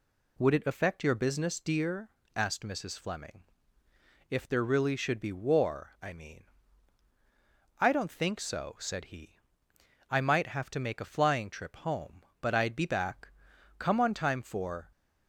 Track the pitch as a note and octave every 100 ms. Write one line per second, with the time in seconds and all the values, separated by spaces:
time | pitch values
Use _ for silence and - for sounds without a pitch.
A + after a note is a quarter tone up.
0 | _ _ _ - B2+ D3 C#3 - F3 -
1 | D3 A#2 B2+ C#3 E3 - - D#3 D#3+ F#3
2 | A3 _ _ - G#2 - G#2+ F#2+ F#2+ -
3 | G2 F2 D2+ - _ _ _ _ _ _
4 | _ _ _ C3 - B2 A#2 C#3 C#3 C3+
5 | - A2+ A2 F#2 A2+ D#3 G2+ C#2+ - _
6 | G2 E2+ D2+ D2+ - _ _ _ _ _
7 | _ _ _ _ _ _ _ _ A3+ C#4
8 | F#3+ - E3+ G#3 - E2+ C#2 - - F#2+
9 | - E2+ D#2 _ _ _ _ _ _ _
10 | _ C3+ C3+ D#3 - C#3 - C#3 B2 G#2+
11 | A2 - D3+ C3+ G#2 - F2 - E3 C3
12 | - - - _ A#2+ A2+ A2+ A#2 F3 G2+
13 | F#2 - - - - - - - - A3
14 | A#3+ G3+ D3+ C3 - G#2 F#2 F2 - _
15 | _ _